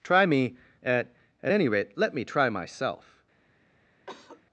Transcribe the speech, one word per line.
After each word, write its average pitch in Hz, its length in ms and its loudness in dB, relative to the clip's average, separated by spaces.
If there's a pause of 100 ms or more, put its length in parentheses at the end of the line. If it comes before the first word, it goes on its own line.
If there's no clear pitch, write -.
Try 185 220 4
me 131 300 2 (260)
at 123 300 0 (300)
at - 120 0
any 196 180 2
rate. 101 300 -2
Let 208 160 -2
me 120 120 -6
try 139 240 0
myself. 98 720 -8 (1300)